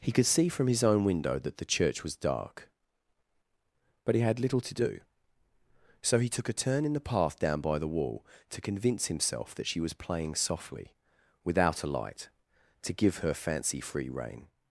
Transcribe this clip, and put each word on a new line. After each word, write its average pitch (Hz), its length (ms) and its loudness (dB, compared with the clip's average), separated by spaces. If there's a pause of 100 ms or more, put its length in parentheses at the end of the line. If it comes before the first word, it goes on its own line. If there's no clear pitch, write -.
He - 100 -2
could 120 140 4
see 170 240 4
from 135 180 0
his 120 160 2
own 107 220 6
window 73 320 2
that 69 200 -6
the - 80 -8
church - 380 0
was 76 120 -6
dark; - 560 -4 (1300)
but 117 120 2
he 113 60 4
had 117 180 2
little 131 200 2
to - 140 -6
do, - 260 -2 (1000)
so - 160 2
he 120 100 2
took - 220 -4
a 113 40 -4
turn 135 320 0
in 147 80 0
the 143 60 -2
path 95 380 0
down 76 240 2
by 76 160 2
the 78 100 -2
wall 73 380 -2 (240)
to - 120 -10
convince 104 440 0
himself 76 480 -4
that - 140 -8
she - 120 -4
was 80 140 -2
playing 82 400 -4
softly, - 600 -4 (480)
without 85 400 4
a 76 40 -2
light, 60 420 -6 (520)
to - 120 -6
give 98 260 4
her 76 160 0
fancy 73 440 -4
free 65 300 -6
rein. 58 380 -8 (220)